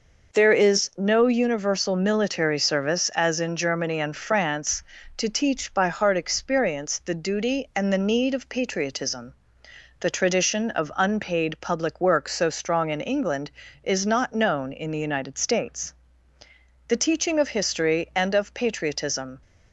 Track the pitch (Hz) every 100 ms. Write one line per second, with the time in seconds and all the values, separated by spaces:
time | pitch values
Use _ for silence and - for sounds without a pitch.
0 | _ _ _ - 214 208 208 202 - -
1 | 196 226 247 233 240 226 196 190 - 185
2 | 190 214 202 - 156 147 - 151 139 175
3 | - - 165 160 165 165 170 170 165 160
4 | 151 151 - 214 160 147 151 - - -
5 | - - 220 - 285 262 - - 185 -
6 | 208 180 - - - 269 214 143 147 -
7 | - 170 185 202 240 269 - - 196 190
8 | 196 233 262 262 - 247 247 185 139 -
9 | 131 123 120 - _ _ - - - _
10 | 175 - 185 185 175 214 226 - 147 -
11 | 190 214 - 170 160 156 - 170 165 -
12 | 185 156 - - 165 - - 170 160 151
13 | - 285 202 139 147 - - - - 190
14 | 202 226 262 220 214 147 131 - 156 156
15 | 151 143 135 - - 226 135 - - -
16 | _ _ _ _ - - _ _ - 233
17 | 302 320 339 311 285 214 180 - 160 160
18 | 165 185 190 202 202 - 240 - 156 143
19 | 147 139 131 131 - _ _